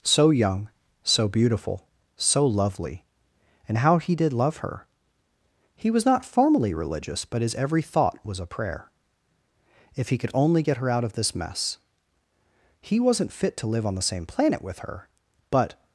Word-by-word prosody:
So 150 0 +7
young, 105 -7 +1 0.3
so 110 -2 +4
beautiful, 115 +1 0 0.3
so 140 +1 +4
lovely 100 -6 -2 0.6
and 110 - -2
how 155 +9 +5
he 175 +2 -1
did 160 -3 +1
love 145 +6 0
her! - - -9 0.9
He 225 - -1
was 230 -1 +2
not 255 -1 +4
formally 285 +5 +3
religious, - - -5
but 120 -1 -4
his 115 0 -1
every 155 +5 0
thought - - +1
was 100 -3 -8
a 90 - -9
prayer. - - -8 1.0
If 130 - -5
he 130 - +1
could - - -6
only 155 +5 +3
get 150 -3 0
her 130 +1 -3
out 120 -1 0
of 110 -3 -6
this 115 -3 0
mess... - - -4 1.0
he 215 +3 0
wasn't 240 -7 +2
fit 195 - -3
to - - -6
live 110 0 -2
on 100 -2 -2
the 95 - -6
same 90 -3 -1
planet 85 - 0
with - - -11
her, - - -13 0.4
but - - +1
130 Hz, 175 wpm, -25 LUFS, 110-165 Hz, 1.0 s, So